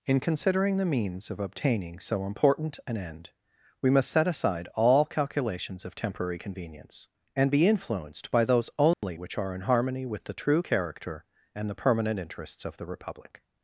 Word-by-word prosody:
In 135 0 +3
considering 190 +6 +2
the 195 - +1
means 105 - -1
of - - -7
obtaining 100 - -2
so 100 -2 0
important 145 +8 +1
an 115 -3 -3
end 85 -4 -10 0.5
we 130 - +5
must 135 -1 +7
set 160 +1 +5
aside 90 - +1
all 125 +6 +6
calculations 115 -12 -3
of 90 - -10
temporary 90 -5 -4
convenience, 85 -5 -9 0.3
and 135 +1 +4
be 145 +4 +4
influenced 110 - 0
by 120 -1 +4
those 120 -1 +3
only 145 - +2
which 90 +2 -9
are 95 -3 -3
in 95 - -8
harmony 130 +4 +1
with 110 -4 -7
the - - -7
true 150 +4 +1
character 90 - -3 0.3
and 105 0 -4
the 100 - -5
permanent 110 -4 +1
interests 90 -4 -4
of - - -8
the - - -10
Republic. - - -12
115 Hz, 175 wpm, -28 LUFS, 95-140 Hz, 0.5 s, must